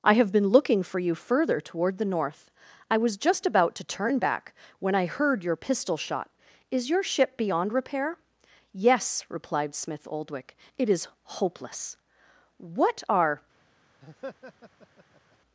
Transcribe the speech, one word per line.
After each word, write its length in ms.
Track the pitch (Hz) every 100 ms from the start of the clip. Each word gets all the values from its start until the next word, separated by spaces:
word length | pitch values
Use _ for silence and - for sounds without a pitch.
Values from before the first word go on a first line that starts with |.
I 100 | -
have 180 | 214 208
been 180 | 208 202
looking 320 | 226 - 208
for 180 | 180 185
you 140 | 180
further 480 | 160 - 254 311 147
toward 360 | - 170 180 190
the 80 |
north. 440 | 208 175 143 - _ _ - - _
I 80 | 220
was 200 | 233 202
just 280 | 320 392
about 300 | - 202 170
to 80 | -
turn 340 | - - 208 269
back 360 | 160 123 - _ - _
when 160 | 190
I 100 | 196
heard 380 | 180 - 285 240
your 120 | 175
pistol 400 | 160 - 262 -
shot. 320 | 160 - 143 - _ _ _ _
Is 180 | 254 247
your 140 | 359
ship 340 | 381 - - -
beyond 340 | 214 165 190
repair?" 460 | 247 - 277 285 349 _ _ _ _ _
"Yes," 500 | 190 220 262 - - -
replied 460 | 160 - 147 147
Smith 320 | - - 151 -
Oldwick, 460 | 156 156 139 - _ - -
"it 100 | 233
is 180 | 180 - _
hopeless." 720 | - - 185 - - - - - _ _ _ _ _ _
"What 440 | 175 175 392 - -
are 340 | 196 160 143 _ _ _ _ _ _ 139 151 262 - 202 _ 220 _ 208 _ _ 196 _ _ _